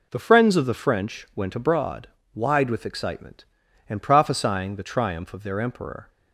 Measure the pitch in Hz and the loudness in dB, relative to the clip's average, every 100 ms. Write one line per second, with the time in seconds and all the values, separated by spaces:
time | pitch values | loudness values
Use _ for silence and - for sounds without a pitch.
0 | _ 120 - 233 226 180 131 107 - 107 | _ -12 6 6 8 4 0 -2 0 0
1 | 104 - - - 92 120 127 160 92 62 | -2 -8 -14 -6 -6 -2 -2 0 -2 -8
2 | - _ _ 107 120 147 131 113 101 - | -16 _ _ -6 0 2 2 -2 -6 -6
3 | 95 - - - _ _ _ _ _ 107 | -6 -8 -14 -20 _ _ _ _ _ -8
4 | - 143 151 135 117 95 95 101 - - | 4 6 6 0 -2 -2 -4 -8 -4 -2
5 | 110 82 87 95 101 98 120 - 73 - | -2 -4 -8 -10 -6 -4 -4 -6 -12 -12
6 | - _ _ | -18 _ _